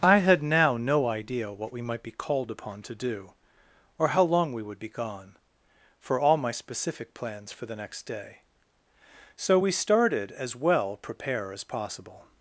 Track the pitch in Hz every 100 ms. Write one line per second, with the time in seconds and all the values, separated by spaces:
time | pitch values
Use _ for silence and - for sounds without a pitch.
0 | 180 202 185 175 151 160 156 117 120 147
1 | 123 110 110 123 104 101 110 123 120 117
2 | 117 - - 143 117 104 107 101 - 110
3 | 123 107 95 _ _ _ _ _ _ -
4 | 160 180 175 170 160 117 104 98 110 -
5 | 113 98 95 101 _ _ _ _ _ _
6 | - 127 147 156 123 117 - 117 - -
7 | 113 - 120 104 101 - 113 107 101 -
8 | - 110 98 - _ _ _ _ _ _
9 | - - - - - 185 196 - - 214
10 | 233 131 101 - 131 120 156 165 98 101
11 | - 113 135 123 98 98 - 120 104 -
12 | 95 - - _